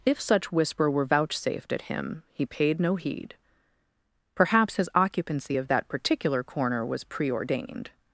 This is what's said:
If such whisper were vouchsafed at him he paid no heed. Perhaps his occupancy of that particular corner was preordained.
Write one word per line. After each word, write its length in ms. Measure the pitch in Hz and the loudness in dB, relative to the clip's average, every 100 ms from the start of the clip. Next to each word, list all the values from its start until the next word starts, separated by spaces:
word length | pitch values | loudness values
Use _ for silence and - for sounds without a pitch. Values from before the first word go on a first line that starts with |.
If 140 | - 285 | 2 0
such 320 | - 208 - | 2 2 4
whisper 380 | 165 156 - 151 | 0 0 2 2
were 160 | 143 | 2
vouchsafed 640 | 135 147 156 - 127 - - | 4 2 2 -2 -2 -4 -4
at 120 | - | -6
him 400 | - - 69 160 _ | -2 -4 -4 -8 _
he 140 | - | -6
paid 340 | 139 - 151 160 | -6 0 0 2
no 160 | 175 | 0
heed. 400 | 190 156 - - - _ _ _ _ _ _ _ _ _ | 0 -4 -6 -10 -18 _ _ _ _ _ _ _ _ _
Perhaps 420 | - 180 226 220 - | 2 4 4 2 0
his 120 | 175 | 0
occupancy 640 | 180 190 - 165 147 - 135 | 2 2 -2 -4 -6 -2 -4
of 120 | 131 | 0
that 200 | 131 - | 0 0
particular 540 | 135 - 320 156 131 | -6 -2 0 0 -2
corner 440 | 127 151 123 120 117 | -2 -2 0 0 -2
was 180 | 131 | -6
preordained. 880 | - - 143 120 - 127 - - - _ _ | -8 -4 -2 -2 -2 -4 -4 -10 -12 _ _